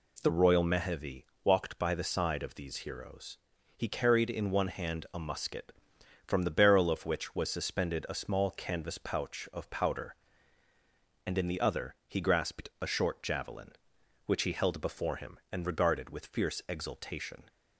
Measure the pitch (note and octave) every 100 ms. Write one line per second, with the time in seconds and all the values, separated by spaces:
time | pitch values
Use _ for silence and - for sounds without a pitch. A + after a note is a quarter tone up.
0 | _ - - E2+ F2+ F2 E2+ E2+ F2+ D#2+
1 | C#2+ C2 _ _ G2 F#2+ - - F2 E2+
2 | E2 - E2+ D2+ D#2 - C#2 - D2+ B1+
3 | - - - - _ _ _ _ A2+ -
4 | B2 A#2 A2+ G#2+ G2+ G2 F#2+ F#2 E2+ E2
5 | - F2 D#2 C#2+ - - - - _ _
6 | - - - F#2 F2 D#2+ G#2 G2 F2 D#2+
7 | D#2+ D#2 - - E2 F2 - - F2 E2
8 | - - - F#2+ G2 - - F2 D#2+ -
9 | - D#2+ C#2+ - - F2+ - - E2+ C#2+
10 | D2 - _ _ _ _ _ _ _ _
11 | _ _ - F#2 F2 F2+ A#2 D#2+ C2 -
12 | _ G2 F2 E2+ D#2 - - _ - -
13 | F2 - - D2 B1+ G#1+ G#1 - _ _
14 | _ _ - G2 F#2 - F#2+ D#2+ E2+ -
15 | D#2+ C#2 - - _ F#2 E2+ E2 F2 C#2+
16 | C2 D2 - - E2+ - - E2+ D2 C2
17 | - D#2 - - - _ _